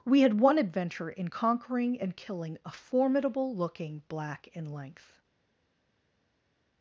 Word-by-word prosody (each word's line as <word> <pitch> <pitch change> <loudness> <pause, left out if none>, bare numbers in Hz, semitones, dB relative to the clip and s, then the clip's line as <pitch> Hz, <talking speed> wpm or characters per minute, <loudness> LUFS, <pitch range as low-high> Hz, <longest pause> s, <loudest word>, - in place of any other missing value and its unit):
We 275 +2 +6
had 245 -6 +6
one 275 +5 +7
adventure 175 - -2
in 185 0 -6
conquering 240 +5 0
and 185 -2 -5
killing 165 -5 -9
a 170 - -12
formidable 265 - 0
looking 165 -4 -6
black 150 -3 -8
in 160 -4 -10
length. 145 +1 -15
190 Hz, 125 wpm, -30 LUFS, 165-255 Hz, -, one